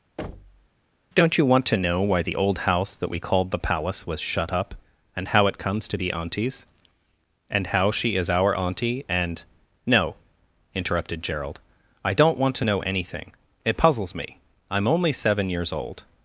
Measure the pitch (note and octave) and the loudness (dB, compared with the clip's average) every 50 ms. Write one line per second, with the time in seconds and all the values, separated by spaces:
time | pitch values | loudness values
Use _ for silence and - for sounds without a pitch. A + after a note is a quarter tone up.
0 | _ _ _ - - - - - - - - _ _ _ _ _ _ _ _ _ | _ _ _ -10 -10 -10 -12 -14 -20 -20 -20 _ _ _ _ _ _ _ _ _
1 | _ _ _ F3+ F3 E3 - - D3+ B2+ B2+ B2+ B2+ - - G2 F2+ F2 F2 F2+ | _ _ _ 4 4 4 4 2 4 6 6 4 4 2 0 2 2 2 2 2
2 | G2 G#2 F#2+ F2 E2+ - - - F#2+ G2+ F#2+ - - G2 F2+ F2 G2 - - - | 2 2 2 2 0 0 0 0 0 0 0 0 0 2 2 2 0 -2 -4 -6
3 | G#2+ - - E2+ - - F#2+ F#2 F#2 F#2 G2+ F2+ - - F2+ D#2+ D2+ F2+ F#2 - | -6 -4 -4 -6 -2 2 2 2 2 0 -2 -4 -2 -2 -2 -2 -2 -4 -4 -6
4 | - F2 E2 D#2 - - - G2 E2+ D#2+ - F2+ G2 - - - _ _ _ _ | -6 -6 -6 -6 -6 -4 -2 -4 -2 0 -2 -2 -2 -4 -8 -16 _ _ _ _
5 | _ _ _ F#2 F#2+ - - G#2+ G2+ G2 - - - G2 G2 A2 - - - F2+ | _ _ _ -8 -6 2 4 4 4 4 0 -2 -4 -2 -2 -2 -4 -4 -4 -4
6 | F2+ F2+ E2+ E2 E2+ E2+ - G#2 A2 C3 - - - _ _ _ _ _ _ _ | -4 -4 -4 -4 -6 -4 -4 -2 -4 -4 -4 -8 -18 _ _ _ _ _ _ _
7 | _ _ _ _ _ _ _ _ _ _ - G2+ F#2+ E2+ - G2 F#2 G#2 G#2+ - | _ _ _ _ _ _ _ _ _ _ -4 -4 -2 0 0 2 2 2 2 0
8 | - A#2 G2+ F#2+ F2 F2+ F2 F2+ F#2+ G2+ F#2+ F2+ F#2 F2+ F2+ - A#2+ A#2 A#2+ C3 | -2 0 0 0 0 2 2 2 2 2 2 0 -2 -2 -2 -2 -2 -2 -4 -4
9 | - - F2+ F2+ F2 E2+ E2+ - - _ _ _ _ _ _ _ _ B2 B2+ G#2 | -4 -2 -2 0 0 -2 -4 -8 -10 _ _ _ _ _ _ _ _ 2 4 4
10 | E2+ D#2 - - _ _ _ _ _ _ _ _ _ _ _ G2 F2 - F2+ E2+ | 4 2 -4 -10 _ _ _ _ _ _ _ _ _ _ _ -6 -2 0 -2 -2
11 | E2 - - D#2 - - D#2+ D2 D2 C#2+ D2+ - _ _ _ _ _ _ _ _ | -2 -4 -8 -6 -4 -6 -4 -4 -6 -8 -10 -12 _ _ _ _ _ _ _ _
12 | - G2 G2 - D3 E3 D#3 - C3 C3 B2+ - A#2+ A2 G#2 F#2 - F#2 F#2+ F#2 | -4 -2 4 4 4 4 4 2 0 0 0 0 0 2 0 0 0 -2 -2 -4
13 | F2+ - - D#2 - - - _ _ _ _ _ _ A2+ A2 - - E3 C#3+ A#2 | -4 -6 -10 -12 -12 -14 -20 _ _ _ _ _ _ -2 2 4 4 4 4 2
14 | G2 E2+ - D#2+ C#2+ - - _ _ _ _ _ _ _ F#2+ G2+ G2+ A2+ D3+ F3 | -4 -6 -6 -8 -8 -8 -12 _ _ _ _ _ _ _ -2 0 2 2 2 2
15 | F3+ D#3+ C3 - - A2+ G#2 G2+ F#2+ F#2 F2+ F2 F2 - D#2+ D2+ B1+ A#1+ - - | 2 0 -2 -2 -2 0 0 0 0 -2 -2 -2 -2 -2 -4 -6 -6 -8 -10 -14
16 | - _ _ _ | -18 _ _ _